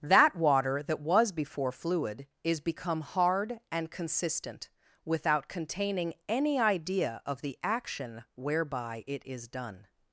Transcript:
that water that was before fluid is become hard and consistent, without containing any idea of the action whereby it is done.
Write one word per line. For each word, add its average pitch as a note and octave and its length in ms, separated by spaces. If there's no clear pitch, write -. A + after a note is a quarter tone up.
that G3+ 340
water C#3 480
that D3+ 160
was F#3+ 320
before C#3 400
fluid C3+ 560
is E3 160
become D#3+ 420
hard F#3+ 580
and E3 200
consistent, - 800
without D#3 420
containing F#3 680
any C#4 320
idea F3 680
of C#3 160
the C#3 220
action B2+ 600
whereby C3 720
it C#3 200
is B2 220
done. A2 400